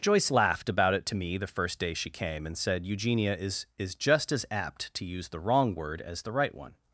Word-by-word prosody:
Joyce 205 -5 +5
laughed 125 -2 +4
about 95 +1 +4
it - - -3
to 110 - 0
me 90 -1 -3
the 100 +1 -4
first 90 -3 -2
day 85 -2 -2
she 80 - -3
came, 80 -1 -5
and 80 +1 -8
said 90 -2 0
Eugenia 105 +1 +1
is 95 +1 -4
is 95 -3 -5
just 150 +8 +4
as 140 -7 0
apt 100 -8 -5
to - - -4
use 90 -1 -7
the 85 - -10
wrong 120 +3 +4
word 80 0 -7
as 85 0 -8
the - - -8
right - - +1
one. - - -16
95 Hz, 240 wpm, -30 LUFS, 85-110 Hz, -, Joyce